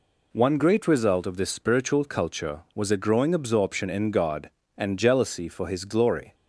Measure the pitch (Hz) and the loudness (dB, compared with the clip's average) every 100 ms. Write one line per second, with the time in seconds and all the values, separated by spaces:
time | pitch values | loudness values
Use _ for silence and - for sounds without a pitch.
0 | _ _ _ 110 127 147 156 214 - 143 | _ _ _ 0 2 4 2 2 2 2
1 | 110 92 95 90 92 - - 123 131 143 | 2 0 -2 -4 -6 -2 0 0 2 -2
2 | 143 - 85 - 80 73 _ - 104 101 | 0 -4 -4 -4 -8 -8 _ -8 -2 0
3 | 101 113 143 175 123 110 95 - 95 92 | 2 2 2 -2 0 2 2 -2 -4 -2
4 | 107 101 82 76 - _ _ - 104 95 | 0 0 0 -4 -10 _ _ -8 -6 2
5 | 113 131 110 - 85 - 85 90 98 110 | 4 4 0 -4 -10 -8 -6 -6 -2 0
6 | 120 80 - _ | 0 0 -6 _